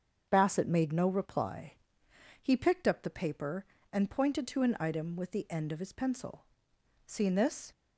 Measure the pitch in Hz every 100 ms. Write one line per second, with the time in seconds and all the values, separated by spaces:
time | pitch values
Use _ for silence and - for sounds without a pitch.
0 | _ _ _ 196 190 - 151 170 156 160
1 | 180 190 - - 104 - 156 - _ _
2 | _ - - - - 254 330 359 - 180
3 | 170 - 165 147 143 180 - _ _ 202
4 | 196 - 277 285 254 269 247 220 160 160
5 | 165 170 175 214 - 165 156 156 190 -
6 | 262 247 - - _ _ _ _ _ _
7 | - - 196 185 269 - - _ _